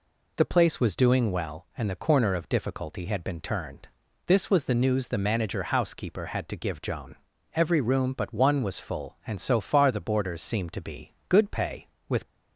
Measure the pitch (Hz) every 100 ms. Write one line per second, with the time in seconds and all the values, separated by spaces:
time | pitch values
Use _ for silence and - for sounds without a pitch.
0 | _ _ _ - 151 180 170 - 120 -
1 | 123 127 113 90 80 76 _ - 107 92
2 | - 151 110 92 - 113 - - 80 -
3 | 87 101 85 85 - 101 76 69 - _
4 | _ _ - 190 - 185 - 120 131 131
5 | 127 104 101 117 110 104 90 131 117 -
6 | 90 - 82 104 87 98 107 82 - 78
7 | 67 - _ _ _ - 165 165 113 135
8 | 127 131 101 104 135 143 107 - - 85
9 | 69 _ - 104 - 117 - 147 139 104
10 | 98 107 92 85 - 110 87 104 80 73
11 | - _ _ 190 208 - 82 65 - _
12 | _ 127 - _ _